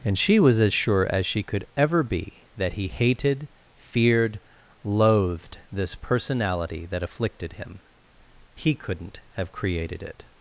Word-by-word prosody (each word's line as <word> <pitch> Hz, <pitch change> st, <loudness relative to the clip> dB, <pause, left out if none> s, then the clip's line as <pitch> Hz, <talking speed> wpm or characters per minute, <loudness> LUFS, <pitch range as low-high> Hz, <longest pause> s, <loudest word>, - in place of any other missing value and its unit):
And 100 Hz, -3 st, 0 dB
she 205 Hz, -, +6 dB
was 125 Hz, -, +6 dB
as 105 Hz, -3 st, +4 dB
sure 95 Hz, -4 st, +3 dB
as 95 Hz, -1 st, 0 dB
she 105 Hz, +3 st, -1 dB
could 100 Hz, -1 st, -5 dB
ever 155 Hz, +4 st, +3 dB
be 100 Hz, -4 st, -7 dB
that 95 Hz, -3 st, -2 dB
he 100 Hz, -2 st, -4 dB
hated, 135 Hz, +6 st, 0 dB, 0.3 s
feared, 115 Hz, -3 st, +2 dB, 0.4 s
loathed 105 Hz, -5 st, +2 dB
this 95 Hz, -2 st, -3 dB
personality 90 Hz, -, -2 dB
that 90 Hz, -1 st, -4 dB
afflicted 85 Hz, -, -6 dB
him; -, -, -14 dB, 0.7 s
he 155 Hz, -2 st, 0 dB
couldn't -, -, -10 dB
have -, -, -6 dB
created 85 Hz, -4 st, -5 dB
it. -, -, -14 dB
105 Hz, 145 wpm, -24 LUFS, 95-120 Hz, 0.7 s, she